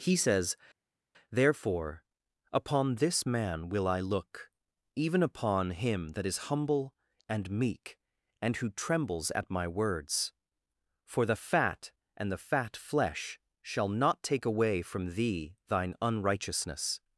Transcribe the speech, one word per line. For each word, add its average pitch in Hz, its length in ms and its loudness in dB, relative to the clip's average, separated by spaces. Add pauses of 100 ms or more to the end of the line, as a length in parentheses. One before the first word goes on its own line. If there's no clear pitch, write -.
He 185 120 4
says, 98 420 2 (720)
therefore," 95 720 2 (480)
Upon 135 440 2
this 151 280 2
man 95 460 -2
will 98 180 2
I 92 140 0
look, 95 480 -4 (440)
even 160 280 2
upon 98 480 2
him 90 400 -2
that 95 160 -4
is - 260 -4
humble, 143 420 0 (320)
and 104 240 -4
meek, 107 480 -2 (440)
and 117 120 0
who 120 140 -4
trembles 104 600 -2
at - 200 -4
my 90 160 0
words."" 87 680 -2 (720)
For - 180 0
the 110 100 2
fat - 580 0 (260)
and 104 120 -2
the 95 60 0
fat 127 400 -2
flesh - 640 -2 (220)
shall 104 260 -2
not 123 340 2
take 139 220 -2
away 107 380 2
from 90 320 -4
thee 92 420 0 (120)
thine 92 340 0
unrighteousness." 98 1000 -2 (180)